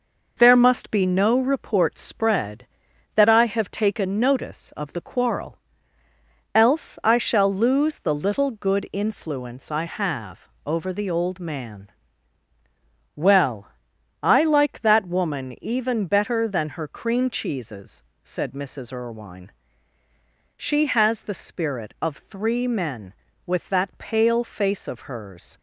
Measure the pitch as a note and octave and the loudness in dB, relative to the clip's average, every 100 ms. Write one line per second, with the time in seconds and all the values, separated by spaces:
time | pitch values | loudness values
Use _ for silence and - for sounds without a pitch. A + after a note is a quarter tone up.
0 | _ _ _ _ A#3+ B3 B3 B3 - G#3+ | _ _ _ _ 8 8 6 4 -2 0
1 | F#3 F3+ G#3 B3+ B3+ C4+ - G3 E3 - | 2 2 2 2 0 -4 0 2 2 0
2 | - - A3 F#3 G#2 G#2+ - _ _ _ | -10 -2 0 0 -2 -10 -18 _ _ _
3 | _ - G#3+ A3+ A#3 A3+ G#3 - G#3 G3+ | _ 4 6 6 4 0 -4 0 0 0
4 | F#3+ G3+ B3 C4+ E2+ - - - D3 B3+ | -2 0 2 0 -2 -12 -14 -10 -6 -8
5 | - B3+ B3 D#3 C#2 - _ _ _ _ | -4 -2 0 -2 -6 -14 _ _ _ _
6 | _ _ _ _ _ - A3+ D#4 - - | _ _ _ _ _ 4 6 4 -4 -2
7 | A3 A#3+ - A3 G3 F#3+ A#3 C4+ D4+ - | 2 2 2 2 2 2 2 2 0 -2
8 | - D3+ F#3 G#3 C#4 G#3+ G3 G3 F#3+ G3 | -2 0 0 0 -2 0 0 0 -2 -4
9 | G#3+ - D#3+ C3+ B2 B2 - D#3 E3 - | -4 -4 -6 -6 -6 -12 -4 -4 -4 -4
10 | G3 C3+ G2+ E2+ _ _ - E3 F#3 F3+ | -4 -4 -8 -14 _ _ -4 -4 -2 -4
11 | G3+ E3+ F3 F3+ E3+ C#3+ A#2+ G2+ G2+ _ | -2 0 -2 -4 -6 -6 -8 -12 -16 _
12 | _ _ _ _ _ _ _ _ _ _ | _ _ _ _ _ _ _ _ _ _
13 | _ - E3+ G3 C#3 G#2+ - _ _ _ | _ 0 4 6 4 -2 -14 _ _ _
14 | _ _ D#3 A#3 D#4+ D4 D4 - G#3+ G#3+ | _ _ 2 4 4 2 2 0 2 2
15 | F#3 F3+ E3+ D3 C3 B2+ - B3 A#3+ A#3+ | 2 -2 -2 -2 -6 -10 -6 -4 -2 -2
16 | F#3 G3+ G#3 A#3 A3+ F#3 D#3 D3+ D#3 - | 2 0 2 -2 0 -2 -4 -6 -10 -6
17 | A#3 A#3+ B3+ - - C#3 A2+ G2+ G2 - | -2 0 -2 -4 -4 -6 -6 -12 -14 -20
18 | _ _ - - C#3 C3+ C#3 - B2 B2+ | _ _ -12 -6 -6 -6 -8 -10 -10 -8
19 | B2 A2 G2+ F2+ F2+ _ _ _ _ _ | -8 -10 -12 -14 -16 _ _ _ _ _
20 | _ _ _ _ _ _ - D4 D4 A#3+ | _ _ _ _ _ _ -2 0 0 2
21 | G#3+ A3+ - F#3+ - - D#3 B2+ G#2+ - | 2 0 -6 -8 -8 -6 -4 -4 -8 -4
22 | D#3+ C#3+ _ F#3+ A3 A#3+ B3 A3+ E3 A#2+ | -6 -6 _ -4 -2 -2 -2 -2 -4 -6
23 | F#2+ _ _ _ - F3 - F#3 F#3 _ | -12 _ _ _ -4 -4 0 -2 -2 _
24 | - A3 A3+ A#3 A#3 - G3 G3+ - B2 | -4 2 2 2 -4 -2 -2 -2 -6 -10
25 | - B2 G2+ F2+ - - | -8 -8 -8 -14 -16 -16